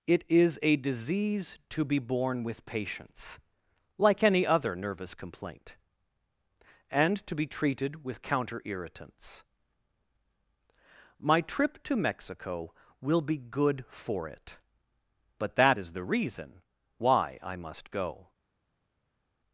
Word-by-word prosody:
It 170 0 +5
is 170 0 +6
a 150 -1 +5
disease 165 - -2
to 155 -1 -1
be 145 0 +2
borne 125 -1 -1
with 115 0 -7
patience, 105 -5 -7 0.6
like 205 +1 +5
any 185 -4 +7
other 160 - +3
nervous 95 -1 -6
complaint, 90 -3 -13 1.1
and 155 +8 +4
to 180 - -5
be 155 0 0
treated 140 +1 -2
with 130 -4 -8
counter 115 -2 -2
irritants. 90 -5 -10 1.7
My 155 +3 +4
trip 280 - -1
to 285 - -1
Mexico 90 - -4 0.3
will 155 +6 +3
be 155 0 -2
good 135 +1 0
for - - -6
it, - - -15 0.8
but - - -5
that 130 0 +8
is 90 -4 -9
the 90 0 -7
reason - - -3 0.4
why - - +3
I 95 0 -7
must 80 -3 -12
go." - - -5
135 Hz, 120 wpm, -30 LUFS, 110-165 Hz, 1.7 s, that